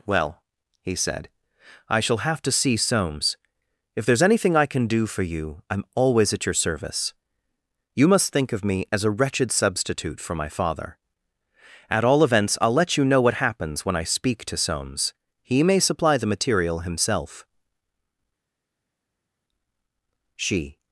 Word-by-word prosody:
"Well," - - -2 0.4
he 95 - -6
said, - - -3 0.6
"I 110 - +2
shall 115 0 0
have 160 -1 -2
to 135 - -1
see 125 -1 +3
Soames. 95 -10 0 0.6
If 110 - -5
there's 120 0 +4
anything 200 -2 +4
I 150 -1 +6
can 130 -4 -2
do 115 0 0
for 100 -2 -4
you 80 -1 -8
I'm 100 -2 -4
always 120 -4 +3
at - - -4
your - - -2
service. - - -1 0.8
You 135 +6 +5
must 195 -1 +5
think 135 -4 -1
of 105 -3 -5
me 95 -2 -2
as 105 -1 -1
a 110 - +2
wretched 130 +1 -1
substitute - - -1
for - - -7
my 75 -3 -6
father. - - -5 0.9
At 110 +1 +1
all 140 +5 +6
events 105 -9 +3
I'll 115 - +3
let 175 +6 +2
you 145 - +3
know 135 -1 +4
what 120 -1 +3
happens 90 - -3
when 95 -2 -1
I 80 - -5
speak 125 +6 -2
to - - -8
Soames. 70 0 -2 0.3
He 130 +3 +1
may 190 +4 +4
supply 160 -3 +3
the 110 -4 -2
material 85 -4 -1
himself." 85 -1 -3 2.9
She 70 0 -4
115 Hz, 160 wpm, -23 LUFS, 95-135 Hz, 2.9 s, I